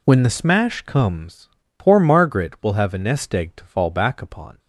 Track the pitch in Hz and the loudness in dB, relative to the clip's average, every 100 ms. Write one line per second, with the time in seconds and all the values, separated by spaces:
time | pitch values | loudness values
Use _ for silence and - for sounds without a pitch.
0 | - 131 123 - 165 190 233 - - 143 | 4 4 2 -2 0 0 0 -6 -4 -2
1 | 110 82 80 - _ _ _ _ - 202 | 0 -4 -12 -20 _ _ _ _ 4 4
2 | 160 165 170 101 82 - 107 104 101 92 | 6 4 2 -2 -6 -4 -4 -2 -2 -2
3 | 101 139 - 95 85 - - 95 87 90 | -4 -4 -4 -4 -4 -12 -8 -4 -2 -2
4 | 113 - - - 78 - | -4 -4 -14 -16 -20 -20